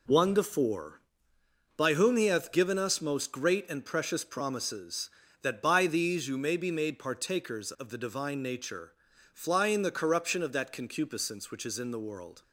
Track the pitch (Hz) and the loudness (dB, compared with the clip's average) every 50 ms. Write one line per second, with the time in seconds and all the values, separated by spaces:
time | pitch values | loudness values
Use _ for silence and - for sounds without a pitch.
0 | _ - 135 160 180 196 196 208 190 - - 156 135 110 104 90 76 78 - - | _ 6 6 6 6 6 4 2 2 2 0 0 0 0 0 -4 -8 -12 -16 -20
1 | _ _ _ _ _ _ _ _ _ _ _ _ _ _ _ - 151 160 151 151 | _ _ _ _ _ _ _ _ _ _ _ _ _ _ _ 2 2 4 6 6
2 | 202 240 247 226 214 208 180 165 - - - 165 180 180 196 190 190 190 - - | 6 6 6 4 4 4 4 2 0 2 4 4 4 4 2 0 0 0 0 -2
3 | 160 151 143 135 - - - 131 135 175 185 202 190 - 160 139 - - - 160 | 0 -2 -2 -2 -2 -6 -6 0 2 2 2 2 0 -6 -8 -8 -6 -2 -2 -2
4 | 143 - 175 156 - _ - 123 139 135 131 120 - - 117 101 90 85 - - | -2 0 -4 -4 -4 _ -6 -4 -4 -4 -4 -4 -4 -6 -6 -8 -10 -10 -8 -8
5 | - - _ - _ _ _ _ - 135 117 101 - 156 175 180 185 175 151 175 | -8 -10 _ -20 _ _ _ _ -4 -4 -4 0 2 4 4 6 4 4 2 2
6 | 170 175 180 170 139 131 135 131 139 151 170 175 175 180 165 156 151 151 123 - | 2 2 0 -2 -2 -2 -4 -2 0 -2 -2 0 -2 -2 -2 -2 -2 -2 -4 -6
7 | - 131 123 - - - 190 180 - - 120 107 101 - - - 135 110 120 117 | -6 -6 -4 -4 -4 -4 -4 -4 -4 -4 -8 -8 -8 -10 -10 -10 -12 -10 -8 -8
8 | 120 117 101 135 139 143 143 139 131 127 127 123 123 - 107 87 82 - _ _ | -8 -6 -6 -6 -6 -4 -4 -4 -4 -4 -6 -6 -8 -10 -10 -10 -12 -16 _ _
9 | _ _ _ - - _ _ - - 160 175 185 202 214 208 208 196 175 - - | _ _ _ -20 -20 _ _ -8 0 2 4 4 4 4 2 2 2 0 0 0
10 | 160 156 165 170 170 - - 185 170 139 123 113 107 - - - 127 117 - - | 2 4 2 2 2 0 -2 -2 -2 -2 -2 -2 -4 -4 -6 -10 -10 -6 -4 -4
11 | 156 - - 104 - - 110 101 - - 117 - - 120 113 120 123 123 120 113 | -4 -2 -2 -4 -4 -4 -6 -10 -10 -12 -10 -8 -8 -6 -6 -6 -6 -6 -6 -6
12 | 110 107 104 92 87 85 85 - _ _ | -6 -8 -8 -10 -12 -14 -16 -20 _ _